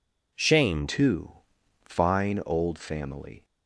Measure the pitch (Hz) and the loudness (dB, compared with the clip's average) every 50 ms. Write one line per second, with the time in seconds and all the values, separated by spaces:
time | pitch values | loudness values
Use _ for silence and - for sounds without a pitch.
0 | _ _ _ _ _ _ _ - - - 160 156 139 101 82 76 73 - - - | _ _ _ _ _ _ _ -4 2 4 4 4 4 2 0 -2 -2 -4 0 2
1 | 143 135 95 78 78 - - - _ _ _ _ _ _ _ _ _ - - - | 2 2 2 0 -4 -12 -20 -20 _ _ _ _ _ _ _ _ _ -6 0 2
2 | 85 87 95 98 98 101 101 98 - - 85 82 85 85 80 - - - 80 76 | 2 4 2 2 0 -2 -2 -4 -4 -2 0 0 0 0 -4 -6 -8 -8 -6 -6
3 | 71 69 69 71 69 69 - - _ _ _ _ _ | -6 -8 -8 -12 -12 -14 -18 -20 _ _ _ _ _